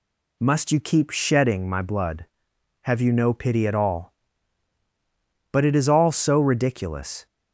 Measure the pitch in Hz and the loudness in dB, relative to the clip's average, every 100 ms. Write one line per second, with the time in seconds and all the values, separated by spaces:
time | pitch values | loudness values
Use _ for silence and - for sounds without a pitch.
0 | _ _ _ _ 120 151 - 151 - 160 | _ _ _ _ 0 0 0 -2 2 0
1 | 151 - - 147 127 95 92 92 92 104 | 0 -4 0 2 2 0 -2 -4 -4 -4
2 | 87 80 87 _ _ _ _ _ - 120 | -4 -6 -16 _ _ _ _ _ -4 0
3 | 123 117 120 117 131 113 107 107 104 85 | 2 2 0 0 -2 0 0 0 -2 -2
4 | 87 _ _ _ _ _ _ _ _ _ | -10 _ _ _ _ _ _ _ _ _
5 | _ _ _ _ _ 135 147 147 135 151 | _ _ _ _ _ 0 2 2 4 4
6 | 170 - - 147 139 120 127 - 87 73 | 2 0 0 2 2 0 -2 -4 -8 -8
7 | - - - _ _ | -10 -14 -18 _ _